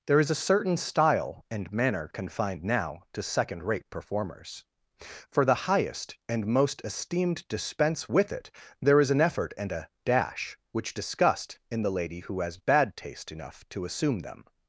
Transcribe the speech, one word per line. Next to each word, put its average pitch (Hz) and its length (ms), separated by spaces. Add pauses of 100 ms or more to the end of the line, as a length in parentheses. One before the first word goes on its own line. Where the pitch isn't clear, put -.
There 147 120
is 151 120
a 156 40
certain 190 420
style 131 720
and 98 200
manner 104 360
confined 95 560
now 90 400 (100)
to 107 80
second 107 420
rate 95 280
performers, - 760 (640)
for 143 160
the 127 80 (160)
highest - 480 (100)
and 113 200
most 131 360
esteemed 175 640
dispense - 640
with 175 220
it - 180 (320)
there 143 180
is 135 120
an 139 100
effort 127 360
and 101 140
a 82 180 (160)
dash, - 520 (140)
which - 240
disgust - 680 (100)
in 113 120
the 104 100
lady 87 280
who 92 200
has 87 180
bad 139 380
taste - 340
enough 80 400
to 92 140
assume 117 360
them. 60 260 (220)